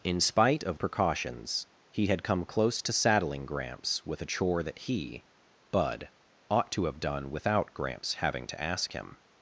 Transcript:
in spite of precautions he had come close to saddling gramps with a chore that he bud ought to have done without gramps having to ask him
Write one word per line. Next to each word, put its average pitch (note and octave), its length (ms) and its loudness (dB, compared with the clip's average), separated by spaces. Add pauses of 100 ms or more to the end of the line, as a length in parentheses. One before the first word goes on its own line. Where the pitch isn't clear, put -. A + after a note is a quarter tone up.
in F2+ 160 0
spite A#2 440 4
of E2+ 160 -2
precautions D#2 920 -2 (240)
he G#2 160 2
had F#2+ 160 2
come F2+ 220 0
close A2 360 0
to - 120 -4
saddling E2 520 2
gramps C2+ 580 -6
with D#2+ 200 -4
a - 20 -4
chore F2 380 0
that D#2 160 -6
he C2+ 460 -4 (460)
bud C#2 380 0 (400)
ought A2+ 220 2
to F#2+ 140 0
have D2 140 -2
done C#2+ 320 -2
without G2 440 0
gramps C2 400 -4
having B1+ 320 -2
to - 140 -10
ask E2+ 320 -4
him G1+ 260 -10 (220)